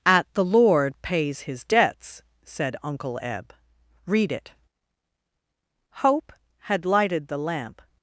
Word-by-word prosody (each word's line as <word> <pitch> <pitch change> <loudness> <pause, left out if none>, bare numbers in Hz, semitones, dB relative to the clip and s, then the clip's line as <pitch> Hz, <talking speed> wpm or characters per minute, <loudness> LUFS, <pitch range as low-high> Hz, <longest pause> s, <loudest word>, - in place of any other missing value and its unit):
''At 180 -1 +7
the 195 - +2
Lord 180 - +5
pays 150 -5 -2
His 130 -4 -10
debts,' - - +2 0.2
said - - -5
Uncle 140 -4 -7
Eb. 120 - -8 0.5
'Read 210 +2 +1
it.' - - -8 1.4
Hope 275 +3 +1 0.3
had 200 -6 -2
lighted 185 -6 +2
the 145 - -6
lamp. 150 -6 -6
170 Hz, 120 wpm, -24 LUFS, 145-200 Hz, 1.4 s, At